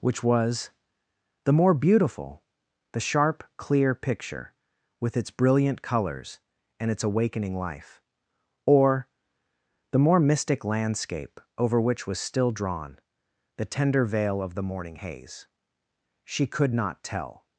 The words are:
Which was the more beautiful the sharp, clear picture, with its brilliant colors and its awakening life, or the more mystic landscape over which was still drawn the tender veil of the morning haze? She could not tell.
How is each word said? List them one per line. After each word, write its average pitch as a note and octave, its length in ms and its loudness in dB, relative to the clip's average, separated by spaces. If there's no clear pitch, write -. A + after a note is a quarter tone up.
Which B2 200 -2
was A#2 500 0
the C#3 80 4
more F3 200 6
beautiful C#3+ 720 2
the - 80 -6
sharp, D3+ 440 0
clear C#3 400 2
picture, - 580 -8
with A#2+ 160 -4
its A#2 160 -2
brilliant C3+ 520 2
colors E2+ 580 -4
and A2+ 100 -2
its A2 140 -4
awakening G#2+ 520 -2
life, F2 460 -10
or C3+ 420 4
the C3 80 2
more D#3+ 200 6
mystic C#3+ 460 0
landscape G#2+ 760 -4
over A#2+ 220 2
which A#2 280 -2
was G2 120 -6
still B2+ 320 -2
drawn F2+ 480 -6
the A2 80 -4
tender C#3 400 0
veil G#2 360 0
of F#2 140 -6
the G2 80 -4
morning F#2 320 -8
haze? D2+ 540 -14
She - 240 -4
could C3+ 280 0
not G#2+ 300 -4
tell. C#2+ 420 -10